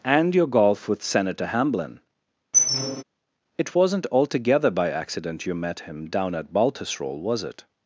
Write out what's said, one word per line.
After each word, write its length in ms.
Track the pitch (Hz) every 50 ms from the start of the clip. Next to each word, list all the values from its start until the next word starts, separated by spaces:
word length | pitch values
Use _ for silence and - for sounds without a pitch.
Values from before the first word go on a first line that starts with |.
| -
"And 280 | 131 139 156 160 180 180
your 140 | 180 170
golf 420 | 139 123 117 104 104 104 - - -
with 140 | 104 - -
Senator 420 | - - 107 98 95 87 - 90
Hamblin? 540 | 85 110 117 131 151 123 92 78 65 58 - _ _ _ _ _ _ _ _ _ _ - - - - - 131 131 131 135 135 - _ _ _ _ _ _ _ _ _ _
It 180 | - 160 - -
wasn't 300 | 175 185 185 196 190 156 -
altogether 600 | - 131 143 143 - 131 117 120 131 147 151 127
by 200 | 90 90 87 85
accident 560 | 71 78 78 - - 95 80 85 82 78 -
you 80 | 92 87
met 260 | 85 85 87 87 -
him 280 | - - 78 76 80
down 260 | 80 - 98 95 92 87
at 200 | 80 78 73 80
Baltusrol, 680 | 98 113 139 127 - 104 - - - 73 67 69 76
was 240 | 82 107 120 110 85
it?" 220 | 67 - - _ _ _ _ _